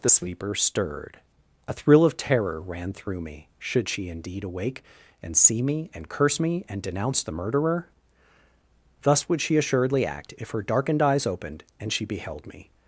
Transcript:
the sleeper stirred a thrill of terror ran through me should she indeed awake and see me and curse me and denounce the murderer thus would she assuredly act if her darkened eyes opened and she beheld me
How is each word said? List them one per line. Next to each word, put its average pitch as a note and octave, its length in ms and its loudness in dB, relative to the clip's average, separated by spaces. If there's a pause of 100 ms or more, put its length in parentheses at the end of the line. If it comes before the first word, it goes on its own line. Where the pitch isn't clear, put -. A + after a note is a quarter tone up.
the - 80 2
sleeper F#2 480 0
stirred - 640 -4 (480)
a - 60 -6
thrill D3+ 320 8
of D3+ 120 4
terror F#2+ 440 0
ran F2+ 320 -6
through F#2 280 -8
me D2+ 280 -12 (100)
should - 300 -2
she F#2 200 -6
indeed F2+ 360 -8
awake F#2+ 400 -6 (360)
and E2 160 -4
see A#2 240 6
me D3+ 320 -2
and D#2 140 -12
curse - 320 2
me E3+ 300 -2
and G2 120 -6
denounce G2 440 -2
the - 80 -8
murderer C#3+ 580 -2 (1120)
thus C#3+ 260 2
would D#3+ 120 0
she D#3 160 2
assuredly C3 500 2
act D2 320 -10
if - 120 -10
her A2 120 -4
darkened C#3 400 0
eyes C#3 240 2
opened D#2+ 380 -6 (160)
and G#2+ 120 -6
she - 120 -2
beheld F2 420 -8
me D#2 240 -18 (160)